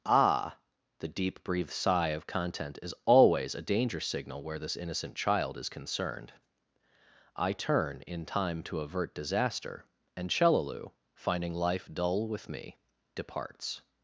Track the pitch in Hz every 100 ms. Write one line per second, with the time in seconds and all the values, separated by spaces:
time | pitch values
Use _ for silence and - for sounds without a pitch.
0 | - 127 117 67 50 - _ _ _ _
1 | 80 98 92 - - 90 80 - 98 90
2 | 82 78 - 92 87 - 73 73 87 -
3 | - 127 113 80 67 - 82 101 123 82
4 | - 73 65 71 76 78 76 - 85 80
5 | 82 - - 101 69 62 65 - 69 -
6 | 90 57 55 - _ _ _ _ _ _
7 | _ - _ - 92 101 - 143 76 69
8 | - 85 80 101 92 82 - 80 76 92
9 | 85 - 73 98 123 - - 50 - _
10 | _ - 90 - 170 120 71 58 - _
11 | _ _ - 90 85 85 87 92 - 80
12 | 90 95 110 107 - 69 - - _ _
13 | _ - - - - - - - _ _